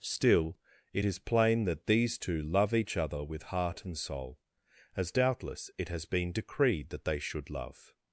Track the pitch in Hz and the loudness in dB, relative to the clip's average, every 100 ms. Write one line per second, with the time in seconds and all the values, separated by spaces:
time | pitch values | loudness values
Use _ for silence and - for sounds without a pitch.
0 | - - 127 92 80 - _ _ _ 101 | -8 2 6 6 4 -6 _ _ _ 0
1 | 101 - - 117 113 117 101 78 - 110 | 0 -2 0 4 4 4 2 0 2 4
2 | 120 - - 82 76 92 104 117 104 95 | 2 -2 -2 -2 2 2 4 2 0 -2
3 | 78 73 73 78 - 90 87 85 95 80 | -2 -4 -6 -8 -4 -2 -2 -4 -8 -8
4 | - 71 65 - _ _ _ _ _ - | -6 -6 -8 -12 _ _ _ _ _ -6
5 | 90 - 127 127 76 - - - 87 85 | -2 2 0 0 -6 -8 -12 -8 -4 -6
6 | - 92 87 87 - - 135 85 69 73 | -2 -2 0 -2 -6 0 2 2 -4 -6
7 | - 76 - 78 73 71 64 - - _ | -4 -4 -4 -6 -6 -8 -8 -12 -20 _
8 | _ | _